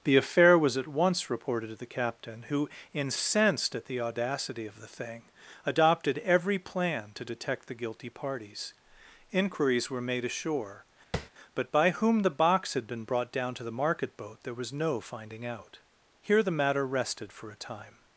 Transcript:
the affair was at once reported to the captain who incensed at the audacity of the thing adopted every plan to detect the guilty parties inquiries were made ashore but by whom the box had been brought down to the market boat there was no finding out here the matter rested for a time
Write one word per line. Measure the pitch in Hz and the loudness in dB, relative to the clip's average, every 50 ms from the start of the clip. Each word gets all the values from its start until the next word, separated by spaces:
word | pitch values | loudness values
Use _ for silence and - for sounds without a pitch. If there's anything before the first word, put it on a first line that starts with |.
| _ | _
the | 151 135 | 6 6
affair | 135 127 - - 180 175 175 175 | 6 6 6 6 8 10 10 10
was | 170 156 139 117 | 8 6 4 2
at | 131 131 | 0 -4
once | 156 139 143 175 190 180 - - - | -4 0 2 2 2 2 0 -2 -4
reported | 123 117 - - 120 117 110 | -4 -4 -2 -2 -2 -2 -2
to | 110 110 | -6 -10
the | 107 123 | -12 -12
captain | - - 135 123 117 - _ - 117 110 113 120 | -8 -4 -2 -2 -2 -4 _ -14 -14 -14 -14 -6
who | - 147 143 147 - - - - - | -4 -2 -2 -2 -4 -8 -18 -20 -8
incensed | - 156 139 135 - - - - - 214 214 208 156 117 - - - | -6 -4 -4 -2 -2 -2 0 2 2 4 4 4 2 2 -4 -4 -6
at | - - | -6 -8
the | - 131 123 | -6 -4 -4
audacity | 117 117 113 117 117 127 139 139 - - - 117 113 | -4 -4 -2 -2 -2 -2 -2 -4 -6 -8 -6 -8 -8
of | 104 101 107 | -10 -10 -14
the | 113 | -18
thing | - - - 123 117 113 117 - - _ - - - - - - | -18 -12 -12 -10 -10 -10 -14 -16 -20 _ -20 -20 -20 -20 -6 -6
adopted | 151 127 160 160 160 165 165 - 147 127 151 | -2 2 4 6 6 4 4 0 -2 -2 -2
every | - 202 175 180 165 196 202 | 2 2 2 4 4 0 -2
plan | 185 185 - - 185 180 175 156 117 107 107 107 | -2 -4 -6 -4 -2 -2 -2 -2 -4 -8 -10 -12
to | - 120 | -12 -8
detect | 113 117 - - - 131 - - | -8 -8 -6 -4 -4 -4 -6 -6
the | - 131 | -14 -10
guilty | 113 120 113 110 - - 120 | -6 -6 -8 -8 -8 -14 -14
parties | _ - - 139 135 120 107 101 107 - - - - _ _ _ - - - - - - - _ | _ -8 -6 -6 -6 -6 -10 -12 -12 -12 -12 -12 -14 _ _ _ -20 -20 -20 -20 -20 -20 -16 _
inquiries | - 185 196 190 - - 151 135 123 120 117 - | 0 0 0 0 0 2 2 4 4 2 0 -2
were | 135 123 | -4 -6
made | 123 123 123 123 120 | -4 -4 -4 -2 -2
ashore | 117 - - - 160 156 139 110 98 101 104 - _ _ _ - _ - - - - _ - - - _ | -4 -6 -4 -4 -4 -4 -4 -4 -6 -12 -18 -20 _ _ _ -12 _ -8 -8 -8 -10 _ -20 -20 -8 _
but | - 123 - | -4 -4 2
by | - 151 160 185 | 4 4 4 4
whom | - - 220 226 226 220 202 | 2 2 2 4 4 4 2
the | 185 | 0
box | 143 - 160 170 185 180 - - - | 2 4 4 4 4 2 0 -2 -4
had | 139 113 | -4 -4
been | 104 123 117 110 | -4 -8 -8 -4
brought | - 127 123 123 117 | -2 -2 -2 -2 -2
down | - 135 127 127 123 | -4 -2 -2 -2 -4
to | - 120 | -6 -8
the | 117 | -8
market | 113 120 143 156 165 - 139 123 _ | -4 -2 0 0 0 -2 -4 -6 _
boat | - 110 104 110 - | -12 -14 -14 -14 -12
there | - 127 120 | -10 -10 -8
was | 120 123 110 135 | -6 -8 -8 -4
no | 143 156 165 139 110 | -2 -2 0 0 -2
finding | - - - 113 110 107 113 110 120 | -4 -8 -12 -12 -12 -12 -12 -8 -8
out | 120 120 107 - - - - _ _ _ _ _ _ _ _ | -8 -8 -8 -12 -18 -20 -20 _ _ _ _ _ _ _ _
here | _ - 208 214 | _ 2 2 4
the | 214 190 | 4 2
matter | 170 151 139 139 139 139 139 | 2 2 2 2 2 0 0
rested | 131 131 131 120 - - - 107 98 | 0 0 -2 -2 -2 -4 -8 -10 -14
for | - - - 107 | -12 -14 -14 -14
a | 104 | -14
time | _ - - 117 104 104 - - _ _ _ _ | _ -10 -10 -10 -12 -12 -18 -20 _ _ _ _